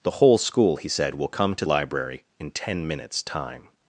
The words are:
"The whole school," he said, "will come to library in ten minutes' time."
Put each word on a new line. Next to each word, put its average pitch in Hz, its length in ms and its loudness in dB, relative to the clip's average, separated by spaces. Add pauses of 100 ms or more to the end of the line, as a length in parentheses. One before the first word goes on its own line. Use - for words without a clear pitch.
"The - 140 -2
whole 127 220 8
school," 92 380 2
he - 100 -10
said, 71 260 -2
"will 71 140 -4
come 98 260 0
to - 120 -4
library 69 580 -2 (160)
in 76 140 -10
ten 90 340 -6
minutes' 71 380 -6
time." 64 460 -8 (180)